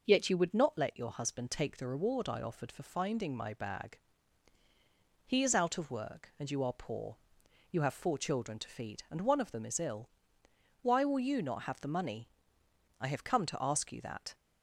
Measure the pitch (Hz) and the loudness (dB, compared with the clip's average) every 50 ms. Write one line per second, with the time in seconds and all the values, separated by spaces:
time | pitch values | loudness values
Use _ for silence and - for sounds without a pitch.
0 | _ - 202 180 - - 190 170 180 170 - 214 269 - - - 143 - - - | _ 8 6 6 8 2 4 4 4 2 6 4 4 4 4 0 0 0 0 -4
1 | 120 113 - - 120 - - - 120 123 - - 151 - - - 135 123 131 139 | -6 -6 -4 -4 -4 -4 -4 -6 -6 -6 0 -2 -2 -2 -2 -6 -6 -4 -2 0
2 | 180 233 269 262 208 - 113 113 117 113 - - 120 113 - - 139 - - 185 | 0 0 0 0 -2 -2 -2 -2 -4 -6 -6 -8 -12 -12 -12 -14 -16 -6 -2 -2
3 | 185 202 226 226 208 156 131 117 110 107 107 _ 107 101 95 - - 98 - - | 0 0 0 -2 -2 -2 -2 -4 -4 -6 -6 _ -6 -6 -4 -6 -8 -10 -12 -20
4 | _ _ _ _ _ _ _ _ _ - _ _ _ _ _ _ _ _ _ _ | _ _ _ _ _ _ _ _ _ -20 _ _ _ _ _ _ _ _ _ _
5 | _ _ _ _ _ - 254 254 269 262 240 196 175 165 - - 160 - 127 107 | _ _ _ _ _ 0 2 2 4 4 4 4 4 4 0 -4 -4 -4 -4 -6
6 | 110 - - - - - _ - 147 135 143 139 131 127 - - - - 113 107 | -6 -6 -10 -14 -18 -20 _ -8 -4 -2 0 0 0 0 -2 -6 -6 -6 -6 -4
7 | 107 104 107 _ _ _ - _ _ _ _ - - _ - 170 147 135 - - | -6 -8 -10 _ _ _ -20 _ _ _ _ -20 -14 _ 0 2 2 2 0 0
8 | - 185 151 131 - - 147 123 113 - 110 110 - - - - 120 110 - - | 0 0 0 0 0 0 0 0 0 -4 -8 -8 -10 -12 -8 -8 -8 -8 -8 -12
9 | - _ - 160 190 247 285 285 226 - - 113 110 120 131 - 170 143 107 104 | -12 _ -6 0 4 4 4 4 2 -2 -4 -6 -6 -4 -2 -2 0 -2 -2 -4
10 | 123 _ _ _ _ _ _ _ _ _ _ _ _ _ _ _ - 240 240 262 | -8 _ _ _ _ _ _ _ _ _ _ _ _ _ _ _ 2 4 4 4
11 | 285 285 277 269 247 269 285 262 175 131 117 - - - - - - 139 151 180 | 4 4 2 0 0 0 0 0 0 -2 -4 -4 -4 -6 -6 -4 -4 -2 -2 0
12 | 185 139 107 110 117 _ _ _ _ _ _ _ _ _ _ _ _ _ _ _ | -2 -2 -4 -6 -10 _ _ _ _ _ _ _ _ _ _ _ _ _ _ _
13 | 120 135 143 - - - - 240 180 - - - - 139 147 - - - - - | -4 -4 -4 -4 0 2 2 2 2 0 -2 -2 0 2 2 0 0 -2 -8 -10
14 | - - - - _ - - _ _ _ _ _ | -8 -8 -10 -8 _ -14 -16 _ _ _ _ _